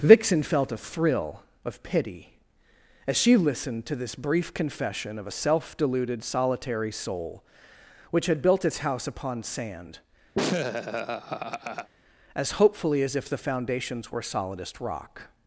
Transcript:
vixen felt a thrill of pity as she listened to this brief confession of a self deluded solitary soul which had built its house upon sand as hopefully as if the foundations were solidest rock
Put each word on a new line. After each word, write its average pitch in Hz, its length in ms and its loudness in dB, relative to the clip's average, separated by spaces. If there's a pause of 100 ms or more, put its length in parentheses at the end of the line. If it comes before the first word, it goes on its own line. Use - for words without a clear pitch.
vixen 156 400 10
felt 139 300 0
a 113 80 -6
thrill 107 600 -2 (220)
of - 200 -8
pity 107 500 -4 (720)
as 131 100 0
she 240 220 8
listened 127 480 0
to 151 100 -4
this 123 200 -8
brief 151 360 0
confession 110 680 -4
of 98 80 -8
a - 100 -10
self 151 400 0
deluded 123 460 0
solitary 123 680 -2
soul 90 520 -6 (680)
which 170 160 0
had 156 160 2
built 185 240 4
its 160 140 0
house 135 260 -4
upon 127 380 -6
sand 90 560 -10 (2250)
as 139 220 -4
hopefully 160 460 4
as 131 120 -4
if 131 140 -2
the 135 80 -2
foundations 123 760 -4
were 117 120 -6
solidest 95 560 -6
rock - 500 -8 (160)